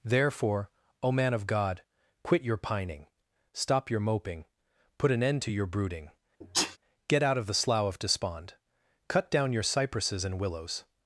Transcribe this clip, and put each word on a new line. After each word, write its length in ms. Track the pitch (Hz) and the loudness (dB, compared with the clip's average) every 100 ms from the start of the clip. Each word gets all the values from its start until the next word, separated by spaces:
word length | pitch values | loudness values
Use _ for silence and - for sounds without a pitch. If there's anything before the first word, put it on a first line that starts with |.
Therefore, 680 | 113 123 143 - 113 101 101 _ _ _ | 2 2 2 2 0 0 -4 _ _ _
O 80 | 127 | 0
man 220 | 127 127 | 2 2
of 120 | 117 | 0
God, 380 | 101 107 101 90 _ _ _ _ | 0 0 0 -4 _ _ _ _
quit 180 | - 170 | 0 2
your 160 | 123 110 | 2 -2
pining. 500 | - 104 92 73 73 _ _ _ _ | -2 -4 -4 -8 -16 _ _ _ _
Stop 360 | - - 135 - | -8 0 0 2
your 100 | 110 | 0
moping. 460 | 107 110 95 82 - _ _ _ _ _ | 0 0 -4 -10 -14 _ _ _ _ _
Put 140 | 143 | 2
an 120 | 120 | 4
end 200 | 127 143 | 2 0
to 100 | 120 | -2
your 140 | 104 98 | -2 0
brooding. 440 | 101 98 85 76 _ _ _ - - - - _ _ - | 0 -2 -4 -12 _ _ _ -4 -2 -2 -6 _ _ 0
Get 140 | 147 | 2
out 160 | 143 127 | 2 0
of 80 | 107 | 0
the 80 | |
slough 320 | 104 - 113 101 | 0 2 2 2
of 120 | 92 | -2
despond. 560 | 95 - 95 82 90 - _ _ _ _ _ | -2 -2 -2 -6 -14 -20 _ _ _ _ _
Cut 220 | 180 - | 0 2
down 220 | 151 135 | 2 2
your 100 | 117 | 0
cypresses 600 | 101 135 135 110 - 98 | 0 0 0 -2 -2 -2
and 160 | 95 92 | -4 -2
willows. 460 | 98 82 82 - - _ | -4 -4 -8 -10 -12 _